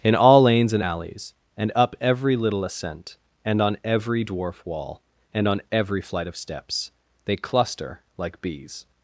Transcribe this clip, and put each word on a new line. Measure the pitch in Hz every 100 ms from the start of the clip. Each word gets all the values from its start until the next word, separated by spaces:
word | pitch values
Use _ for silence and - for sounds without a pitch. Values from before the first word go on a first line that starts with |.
In | 110
all | 110 123 139
lanes | 127 117 117
and | 107
alleys, | 90 85 85 85 - _ _ -
and | 110
up | - 123 -
every | 123 123 135 127
little | 113 101
ascent, | 92 - 85 78 - - _ _
and | 110 107
on | 104 104
every | 113 113 113 117
dwarf | 110 92 90 -
wall, | - 80 69 - _ _ _
and | 110 104
on | 98 -
every | 110 98 98
flight | - 90 85
of | -
steps, | - 73 - - - _ _ _ -
they | 98
cluster | - 123 120 - 65 67 _ -
like | 87 -
bees. | 92 73 67 - - _